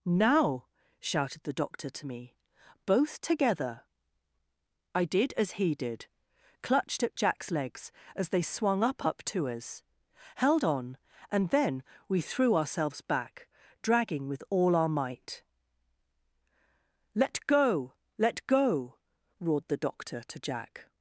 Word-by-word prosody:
"Now!" 205 - +4 0.4
shouted 145 +2 -2
the 145 -1 -6
doctor 140 - -4
to 140 +2 -10
me. 125 -1 -11 0.5
"Both 260 +11 +3
together." 205 - 0 1.1
I 180 - +4
did 190 - +2
as 210 -2 -1
he 175 -6 +2
did, 120 -5 -6 0.6
clutched - - +1
at - - -1
Jack's - - 0
legs - - -4 0.2
as 190 -4 -3
they 180 -1 +2
swung 195 +3 0
up 245 +4 +1
up - - -1
to 170 -10 -1
us; 120 -1 -8 0.5
held 295 +3 +4
on; 130 - -1 0.3
and 195 -3 +2
then 205 - +2 0.3
we 185 -3 +1
threw 250 +6 +2
ourselves 150 -1 -1
back, - - -4 0.3
dragging 220 -12 +2
with 140 -1 -6
all 180 -2 +4
our 160 -1 +4
might. 135 -5 -4 1.7
"Let 265 +5 +2
go! 240 - +4 0.2
let 230 +2 +1
go!" 165 - +2 0.4
roared 155 -4 0
the - - 0
doctor - - -5
to - - -12
Jack. - - -8
175 Hz, 130 wpm, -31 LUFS, 140-230 Hz, 1.7 s, Now